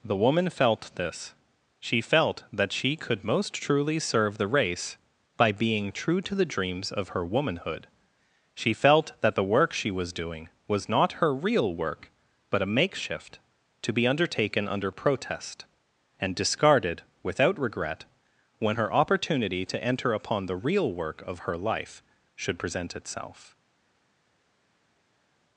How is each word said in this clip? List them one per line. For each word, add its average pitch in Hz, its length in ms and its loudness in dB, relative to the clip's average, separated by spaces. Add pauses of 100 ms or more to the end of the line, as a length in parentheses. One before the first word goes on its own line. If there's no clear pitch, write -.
The 107 120 -2
woman 147 340 2
felt 120 460 2
this - 400 -6 (440)
she - 220 0
felt 139 500 2
that 101 200 0
she 135 240 0
could 113 280 -4
most 135 300 -2
truly 147 460 0
serve 107 380 2
the 104 100 2
race 104 500 0 (400)
by 113 140 6
being 104 400 0
true 175 300 0
to 190 140 -6
the 190 100 2
dreams 92 460 -4
of 101 180 -4
her 90 160 -4
womanhood. 90 640 -4 (640)
She - 200 0
felt 151 480 6
that 107 140 4
the 104 80 4
work 110 300 4
she - 160 -2
was 92 240 -2
doing 82 360 -8 (180)
was 104 220 0
not 143 340 2
her 151 120 2
real 147 400 0
work 80 360 -6 (380)
but 101 140 2
a 98 100 0
makeshift - 640 -2 (460)
to 117 100 -2
be 120 140 2
undertaken 123 600 0
under 98 220 -2
protest - 760 -4 (540)
and 95 160 -2
discarded 95 680 2 (180)
without 139 380 0
regret 92 460 -4 (520)
when 107 200 0
her 110 180 0
opportunity 123 720 2
to - 180 -6
enter 123 300 0
upon 101 320 -2
the 90 100 -2
real 135 380 0
work 80 320 -6
of 92 140 -8
her 87 180 -4
life 92 440 -4 (340)
should - 220 -4
present 87 380 -4
itself. - 580 -12 (2000)